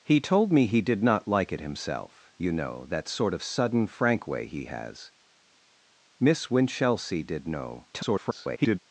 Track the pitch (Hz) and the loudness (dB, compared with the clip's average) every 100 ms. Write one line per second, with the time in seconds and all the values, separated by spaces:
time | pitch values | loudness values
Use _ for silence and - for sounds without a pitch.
0 | - 151 - 190 220 156 113 113 104 110 | 4 2 4 2 6 4 6 4 2 2
1 | 120 107 - 101 90 78 73 73 - 64 | 4 2 2 2 2 -4 -8 -8 -6 -6
2 | 50 _ _ - 87 82 67 62 65 80 | -8 _ _ -4 -2 -2 -4 -8 -6 -6
3 | - - 107 87 - - 120 117 104 - | -6 -2 -2 -2 -6 -2 0 0 -2 0
4 | 120 110 - 64 58 73 62 60 57 55 | 0 0 -2 -6 -6 -8 -8 -10 -10 -14
5 | - _ _ _ _ _ _ _ _ _ | -20 _ _ _ _ _ _ _ _ _
6 | _ _ 131 160 - 123 131 - 127 113 | _ _ 2 2 0 2 2 0 0 0
7 | - 85 78 78 80 76 62 60 - - | -2 -6 -4 -6 -6 -8 -8 -12 -14 -8
8 | - 101 - - - - 131 98 _ | -2 -2 -2 -6 -8 -2 0 0 _